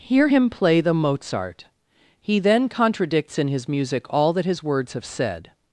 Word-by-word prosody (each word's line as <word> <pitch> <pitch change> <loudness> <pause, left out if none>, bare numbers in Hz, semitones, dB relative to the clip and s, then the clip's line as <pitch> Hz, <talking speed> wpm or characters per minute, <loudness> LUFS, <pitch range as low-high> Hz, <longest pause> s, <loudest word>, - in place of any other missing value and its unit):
"Hear 265 +5 +4
him 270 -4 +4
play 165 -6 +3
the 170 0 +1
Mozart. 140 - -3 0.5
He 210 0 0
then 220 +6 +3
contradicts 185 -11 0
in 150 -3 0
his 135 -3 -4
music 140 -3 -3
all 150 +3 +2
that 185 -1 -2
his 180 -4 -3
words 135 -4 -3
have - - -9
said." - - -6
165 Hz, 180 wpm, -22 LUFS, 140-210 Hz, 0.5 s, Hear